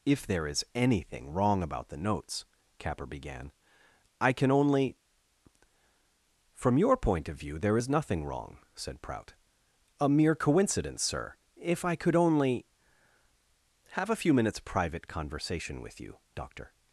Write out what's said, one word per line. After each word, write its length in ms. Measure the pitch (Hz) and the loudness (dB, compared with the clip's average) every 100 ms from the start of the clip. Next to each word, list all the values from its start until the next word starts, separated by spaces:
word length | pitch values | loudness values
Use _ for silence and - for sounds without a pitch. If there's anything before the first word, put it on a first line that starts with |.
"If 200 | - 143 | 2 0
there 220 | - 90 76 | 0 -2 -2
is 180 | 73 - | -4 -6
anything 580 | 123 127 104 - 62 62 | 0 2 2 0 -12 -6
wrong 300 | - 104 98 | 2 2 2
about 280 | 82 67 57 | 0 -6 -8
the 80 | 71 | -6
notes," 480 | 101 101 - - - _ _ _ | -2 -2 -4 -12 -12 _ _ _
Capper 260 | - 71 | -8 -8
began, 460 | 67 73 69 65 67 _ _ _ _ _ _ _ | -10 -10 -12 -12 -14 _ _ _ _ _ _ _
"I 140 | 123 | 0
can 160 | 131 135 | 2 4
only" 480 | 139 143 139 131 - _ _ _ _ _ _ _ _ _ _ _ _ _ _ _ | 4 4 2 0 -4 _ _ _ _ _ _ _ _ _ _ _ _ _ _ _
"From 260 | - 127 127 | -2 2 4
your 180 | 233 254 | 4 2
point 320 | 117 87 73 | 2 0 -2
of 80 | 71 | -10
view 220 | 73 78 | -10 -2
there 180 | 104 110 | 0 0
is 140 | 123 | 0
nothing 340 | 147 147 90 | -2 0 -4
wrong," 360 | 73 64 50 - _ | -2 -8 -10 -18 _
said 280 | - - 64 | -14 -12 -12
Prout. 320 | - 57 - _ _ _ _ _ _ _ | -12 -12 -14 _ _ _ _ _ _ _
"A 80 | 143 | 2
mere 280 | 147 156 156 | 6 4 4
coincidence, 680 | 151 156 190 - 71 64 | 4 4 2 -2 -4 -6
sir. 320 | - 69 55 - _ - | -4 -4 -8 -14 _ -10
If 260 | 170 175 | -4 -2
I 120 | 180 165 | -2 -2
could 200 | 180 170 | 2 4
only, 500 | 170 156 135 120 - _ _ _ _ _ _ _ _ _ _ _ _ | 4 4 2 0 -6 _ _ _ _ _ _ _ _ _ _ _ _
have 200 | - 196 | -6 -2
a 60 | 220 | 0
few 180 | 175 | 4
minutes' 280 | 135 107 - | 4 4 0
private 440 | - 98 87 80 - | -4 -2 -2 -4 -8
conversation 760 | 82 73 76 - 87 - 65 | -6 -6 -8 -6 -6 -6 -12
with 180 | 52 - | -12 -14
you, 200 | 53 - _ - | -16 -18 _ -12
doctor?" 380 | 65 - - _ _ | -12 -14 -18 _ _